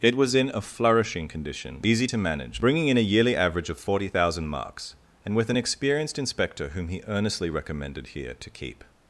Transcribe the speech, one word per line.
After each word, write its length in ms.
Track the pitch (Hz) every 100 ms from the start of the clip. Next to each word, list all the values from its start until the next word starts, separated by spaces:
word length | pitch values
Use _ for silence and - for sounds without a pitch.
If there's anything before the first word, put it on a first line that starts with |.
It 160 | 117 123
was 160 | 131
in 160 | 131 135
a 60 | 110
flourishing 640 | - - 117 113 113 87 78
condition, 520 | 80 73 69 65 65
easy 240 | 104 113
to 120 | 127 117
manage, 440 | 90 76 62 -
bringing 260 | 120 156 151
in 100 | 123
a 120 | 107
yearly 260 | 107 120
average 340 | 80 90 85 82
of 120 | 82
forty 260 | - 98
thousand 440 | 98 90 87 82 78
marks, 460 | 71 - - - - _ _
and 100 | -
with 140 | 110 113
an 80 | 123
experienced 640 | 120 - 139 143 156 -
inspector 500 | 131 - 87 - 71
whom 200 | 85 85
he 120 | 95 -
earnestly 420 | 101 104 - 85
recommended 580 | 76 - 76 71 69 62
here 260 | 76 62
to 160 | - -
keep. 340 | - 65 - - _